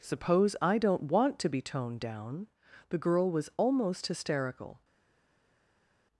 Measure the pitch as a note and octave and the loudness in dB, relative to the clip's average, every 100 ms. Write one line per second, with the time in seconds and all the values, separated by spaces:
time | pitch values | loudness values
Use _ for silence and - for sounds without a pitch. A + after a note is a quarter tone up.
0 | - D3+ - F3+ G3+ - E3 A3 G#3+ F3+ | -6 -6 2 4 4 2 0 2 2 0
1 | C#3+ F#3 C#4 - E3+ C3+ - C#3 B2 A#2 | 2 2 2 0 -2 -2 -4 -6 -4 -6
2 | A#2 A2 A2 D3+ G#3+ _ _ - _ E3+ | -6 -8 -8 -10 -12 _ _ -20 _ -2
3 | E3+ F3 F#3 D#3+ D3+ - A#3 C4+ G3 F#3 | 2 2 2 0 -2 0 2 4 0 -2
4 | - E3+ - D3 C3 - - - _ _ | -6 -6 -2 -2 -2 -6 -16 -16 _ _
5 | _ _ _ _ _ _ _ _ _ _ | _ _ _ _ _ _ _ _ _ _
6 | _ | _